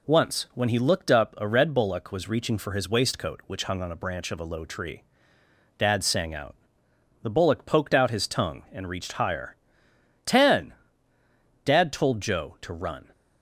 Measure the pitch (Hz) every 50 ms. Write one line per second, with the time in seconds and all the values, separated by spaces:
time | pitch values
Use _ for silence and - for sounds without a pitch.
0 | _ - 151 165 127 - - - - _ _ 123 123 120 117 117 123 143 185 -
1 | - - 127 117 107 - - - 107 104 110 123 151 165 139 131 110 98 90 90
2 | _ - 101 95 87 95 110 120 - - 113 101 - 101 95 101 90 87 107 120
3 | 131 - - - - 82 - - _ - 95 92 - - 98 92 92 87 85 82
4 | - 92 90 90 85 - 104 82 85 85 85 80 80 78 - - 90 80 - -
5 | _ _ _ _ _ _ _ _ _ _ _ _ _ _ _ - 110 104 104 101
6 | - - - 101 85 80 78 76 71 - - _ _ _ _ _ _ _ _ _
7 | _ _ _ _ - 117 104 156 175 156 123 - - - - 156 143 - 165 135
8 | 131 123 117 101 - - - - 107 82 67 60 - _ - 98 95 87 90 90
9 | - - - - 120 98 85 69 64 - - _ _ _ _ _ _ _ _ _
10 | _ _ _ _ _ - - 254 285 277 185 104 80 - - _ _ _ _ _
11 | _ _ _ _ _ _ _ _ _ _ _ _ _ 135 139 165 180 147 - -
12 | 156 135 127 104 - - 95 82 73 - - _ - - 90 82 92 87 - -
13 | - - _ _ _ _ _ _